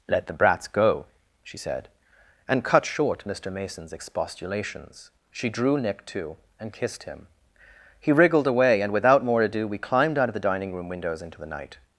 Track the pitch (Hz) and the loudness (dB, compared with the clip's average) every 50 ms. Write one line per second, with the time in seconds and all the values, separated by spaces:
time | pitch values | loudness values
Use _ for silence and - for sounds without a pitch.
0 | _ - 90 90 - - 85 78 101 98 87 - - - - 104 107 107 78 73 | _ 0 -2 -2 -2 -4 0 2 4 4 4 2 -4 -4 0 2 4 4 2 0
1 | - _ _ _ _ _ _ _ _ - - - - 80 67 64 - - _ _ | -6 _ _ _ _ _ _ _ _ -18 -16 -12 -8 -8 -8 -8 -10 -14 _ _
2 | _ _ _ _ _ _ _ _ _ - 131 131 120 - - 156 - - - - | _ _ _ _ _ _ _ _ _ -2 -2 -2 2 4 2 2 2 2 -2 -2
3 | 151 123 87 - - 104 95 - - 98 95 95 98 92 - - 82 80 82 80 | -2 -2 -2 -4 -6 -10 -10 -8 -8 -8 -8 -6 -8 -8 -10 -12 -12 -14 -14 -14
4 | - - _ 87 82 80 - - 87 90 98 104 101 - - - - - - - | -16 -8 _ -6 -6 -6 -8 -12 -8 -6 -6 -4 -6 -6 -10 -12 -16 -18 -20 -20
5 | - - _ _ _ _ _ - - 120 107 120 120 135 147 147 123 104 98 - | -20 -20 _ _ _ _ _ -6 -6 -6 -2 0 2 2 2 2 0 -4 -4 -6
6 | _ - - 101 82 78 80 _ _ _ _ _ 110 113 - - 123 110 - - | _ -10 -8 -8 -8 -8 -12 _ _ _ _ _ -14 -14 -8 -8 -8 -8 -8 -10
7 | - - 69 73 76 _ _ _ _ _ _ _ - - - - - _ _ _ | -14 -16 -16 -16 -18 _ _ _ _ _ _ _ -20 -20 -20 -20 -20 _ _ _
8 | - 156 143 147 175 170 165 156 131 139 120 123 127 127 113 98 101 101 101 104 | 2 4 6 8 8 6 6 2 2 2 2 4 4 4 4 4 4 2 2 4
9 | 101 127 135 139 120 123 117 117 110 101 104 110 110 104 104 101 - - 127 127 | 6 6 6 6 4 2 2 2 2 0 0 -2 -4 -4 -6 -8 -4 0 2 2
10 | 143 160 151 143 127 117 107 107 98 101 95 95 98 95 92 90 87 87 90 90 | 2 2 2 0 -2 -2 -2 -2 -2 0 0 0 -4 -6 -6 -8 -8 -8 -8 -6
11 | 85 85 82 80 85 85 82 87 85 80 76 73 69 - - - _ _ _ | -4 -6 -6 -6 -10 -14 -14 -14 -12 -10 -10 -12 -12 -14 -18 -20 _ _ _